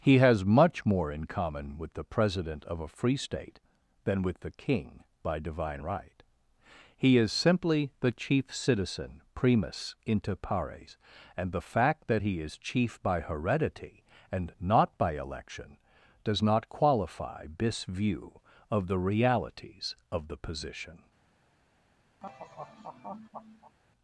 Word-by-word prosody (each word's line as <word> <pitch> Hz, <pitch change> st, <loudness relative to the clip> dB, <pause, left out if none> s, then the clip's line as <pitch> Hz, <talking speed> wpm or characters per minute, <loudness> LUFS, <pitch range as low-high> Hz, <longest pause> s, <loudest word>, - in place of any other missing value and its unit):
He 135 Hz, -1 st, +9 dB
has 125 Hz, -6 st, +8 dB
much 140 Hz, -, +7 dB
more 90 Hz, -8 st, +2 dB
in 75 Hz, +2 st, -7 dB
common 70 Hz, -3 st, -5 dB
with 80 Hz, -1 st, -10 dB
the 80 Hz, -, -8 dB
President 85 Hz, -4 st, -1 dB
of 85 Hz, 0 st, -7 dB
a 80 Hz, -, -7 dB
free 125 Hz, -, 0 dB
State 140 Hz, -, -7 dB, 0.4 s
than 95 Hz, +4 st, 0 dB
with 90 Hz, -3 st, -3 dB
the -, -, -9 dB
King -, -, -4 dB, 0.2 s
by -, -, -3 dB
Divine 75 Hz, -2 st, -6 dB
right. -, -, -8 dB, 0.7 s
He 130 Hz, -1 st, +7 dB
is 110 Hz, -5 st, +4 dB
simply 165 Hz, -5 st, +3 dB
the 125 Hz, -2 st, +2 dB
chief 135 Hz, +3 st, 0 dB
citizen, 100 Hz, -, -1 dB
primus 120 Hz, -7 st, +2 dB
inter 105 Hz, -3 st, -1 dB
pares, -, -, -6 dB, 0.4 s
and 90 Hz, 0 st, -4 dB
the 85 Hz, -1 st, -4 dB
fact 155 Hz, -, +2 dB
that 110 Hz, -3 st, +2 dB
he 100 Hz, -5 st, -2 dB
is 75 Hz, -1 st, -9 dB
chief 120 Hz, -3 st, -2 dB
by 90 Hz, -4 st, +1 dB
heredity 75 Hz, -3 st, -2 dB, 0.3 s
and 90 Hz, -3 st, -4 dB
not -, -, +4 dB
by -, -, +2 dB
election 70 Hz, -2 st, -10 dB, 0.5 s
does 105 Hz, -1 st, +1 dB
not 110 Hz, +1 st, +3 dB
qualify 130 Hz, -, 0 dB
this 115 Hz, -1 st, -1 dB
view 100 Hz, 0 st, -4 dB, 0.3 s
of 100 Hz, -4 st, 0 dB
the 95 Hz, -2 st, +1 dB
realities 110 Hz, +5 st, 0 dB, 0.2 s
of 75 Hz, -, -4 dB
the -, -, -10 dB
position. 80 Hz, -2 st, -10 dB
100 Hz, 130 wpm, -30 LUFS, 80-120 Hz, 0.7 s, He